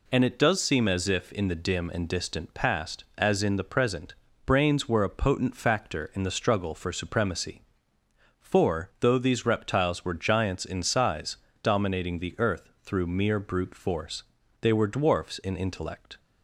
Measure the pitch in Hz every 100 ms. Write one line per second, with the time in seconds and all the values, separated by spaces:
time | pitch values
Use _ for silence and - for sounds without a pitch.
0 | _ 127 127 123 147 190 - 135 107 90
1 | 87 92 - - 98 82 87 90 85 87
2 | 85 92 - 80 82 - 131 92 78 -
3 | - - 104 101 104 98 92 - 123 87
4 | 87 - _ _ - 135 151 147 - 113
5 | 95 - - 98 127 - 123 107 - 82
6 | 76 98 95 - - 107 85 76 90 85
7 | 87 117 101 85 - - _ _ _ _
8 | _ _ _ _ - 190 135 82 85 _
9 | 123 127 127 123 117 104 - 104 90 87
10 | 92 82 - 110 107 92 - 92 - 131
11 | 117 78 - - _ _ 113 101 101 92
12 | 90 85 87 - 117 85 _ _ - 98
13 | 87 90 104 107 98 92 92 - - 82
14 | 78 - - _ _ _ 113 110 104 127
15 | 151 92 80 - 95 90 95 - 80 -
16 | _ - _ _